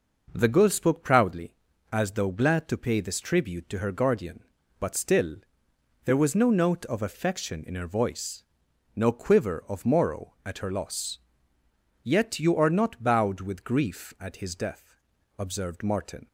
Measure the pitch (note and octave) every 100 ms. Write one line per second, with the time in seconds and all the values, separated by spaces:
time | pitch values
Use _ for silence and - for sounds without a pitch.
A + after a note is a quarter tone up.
0 | _ _ - - A#2 C#3+ G#3 - E3+ D#3+
1 | - C3 F#2+ F2 E2+ _ _ _ _ A2
2 | G#2 G#2+ G2 F#2 C3+ D#3+ - - - A2
3 | F#2+ - - F3 F#2+ F2 - G2 G2+ F#2+
4 | C3 A#2 F2 E2 _ _ _ _ F#2+ -
5 | - F#3 F2 D2+ _ _ _ _ _ _
6 | - C3+ D3 G3+ B3 G3+ E3+ F3 - A2+
7 | G#2 - F3+ F#3 - E2 D#2 F2+ F2 G2+
8 | A#2 - - - _ _ _ _ _ -
9 | A2+ A#2+ - G3+ A2+ E2 - G2 A#2 D#3+
10 | G#2+ D2+ - _ - - G2 F#2+ D2+ -
11 | - - _ _ _ _ _ _ _ _
12 | A#2+ F3+ A3 - D#3+ E3+ D#3 F3+ A3+ -
13 | A#2 A#2 G#2 F#2+ F#2+ F2+ - B2 A#2 -
14 | - - F#2+ - F#2+ F2 F2 - _ _
15 | _ _ _ - F#2+ G2+ F2+ E2+ G#2 G2+
16 | - - -